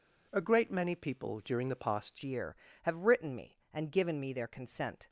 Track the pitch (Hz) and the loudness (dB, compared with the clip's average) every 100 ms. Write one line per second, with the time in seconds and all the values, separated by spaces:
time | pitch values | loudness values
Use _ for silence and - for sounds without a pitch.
0 | _ _ _ 202 170 226 - 190 175 170 | _ _ _ -2 4 4 4 0 0 -2
1 | 147 127 107 107 - 123 127 131 117 104 | -4 -4 -4 -6 0 0 0 -2 0 0
2 | - - 139 127 80 - - - - 165 | -2 -10 -6 -4 -4 -8 -20 -4 -4 2
3 | 202 247 156 123 67 _ _ 151 156 185 | 4 4 2 -8 -10 _ _ -6 0 2
4 | 175 151 135 127 117 - 123 - 131 - | 2 0 -2 -4 -6 -8 -8 -4 -4 -6
5 | - | -18